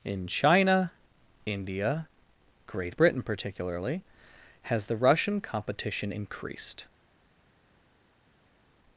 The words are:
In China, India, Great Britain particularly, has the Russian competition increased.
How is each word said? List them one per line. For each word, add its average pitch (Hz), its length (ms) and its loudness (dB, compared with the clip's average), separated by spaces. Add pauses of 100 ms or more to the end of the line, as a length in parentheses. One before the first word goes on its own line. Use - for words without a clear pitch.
In 95 240 -4
China, 185 640 4 (540)
India, 101 600 -2 (600)
Great 90 320 -6
Britain 151 280 4
particularly, 98 800 -4 (600)
has 110 220 -2
the 113 120 -2
Russian 160 440 4
competition 104 720 -4
increased. - 760 -8 (2000)